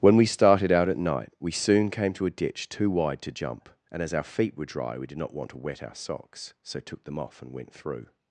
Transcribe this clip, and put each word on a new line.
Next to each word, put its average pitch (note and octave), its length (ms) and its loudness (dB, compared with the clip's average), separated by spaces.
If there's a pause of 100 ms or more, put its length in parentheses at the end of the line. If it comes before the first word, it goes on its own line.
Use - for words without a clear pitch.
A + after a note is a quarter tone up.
When G2+ 160 8
we A2+ 80 8
started G2 460 4
out F2 180 4
at C#2 80 -2
night, D2+ 420 -2
we E2+ 120 -4
soon G#2 400 2
came G2+ 220 -2
to F#2+ 120 -4
a F2+ 60 0
ditch - 380 -6
too G#2 200 -2
wide D#2+ 320 -2
to - 100 -10
jump, - 380 -8 (220)
and E2+ 100 -6
as E2 140 -4
our D2+ 80 0
feet - 340 -4
were D2 80 -6
dry B1 320 -8
we C2 80 -8
did C#2 140 -12
not D#2+ 120 -6
want C#2 200 -10
to B1+ 80 -16
wet C#2+ 240 -10
our G#1+ 100 -12
socks, - 720 -12
so - 160 -10
took - 240 -14
them D2 160 -8
off B1 240 -12
and B1 100 -16
went B1+ 180 -12
through. A#1+ 360 -10 (240)